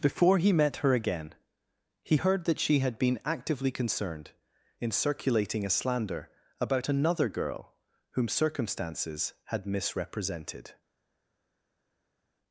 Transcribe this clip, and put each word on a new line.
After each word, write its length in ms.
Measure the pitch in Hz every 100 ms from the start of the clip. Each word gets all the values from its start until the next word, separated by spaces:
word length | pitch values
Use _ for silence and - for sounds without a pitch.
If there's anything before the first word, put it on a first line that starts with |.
Before 380 | 143 - 175 190
he 120 | 190
met 260 | 170 151 -
her 180 | 139
again 400 | 127 110 85 76 - _ _ _ _ _ _
he 140 | -
heard 300 | 151 185 190
that 160 | 170 156
she 180 | - 147
had 180 | 131 113
been 220 | 127 127
actively 480 | - 151 - 131 135
concerned 580 | - 120 - 95 78 76 _ _ _ _ _
in 120 | 117
circulating 760 | - 147 143 - 117 104 110
a 60 | 98
slander 580 | - 131 123 104 82 80 _ _ _
about 300 | 117 131 135
another 400 | 139 156 170 123
girl 420 | 90 76 58 - _ _ _ _
whom 180 | - 117
circumstances 1040 | - 156 151 113 - 85 80 82 78 - _
had 200 | - 110
misrepresented. 1080 | 98 98 - 95 87 - 95 85 76 65 - - _ _ _ _ _ _ _ _ _ _ _ _ _ _ _ _ _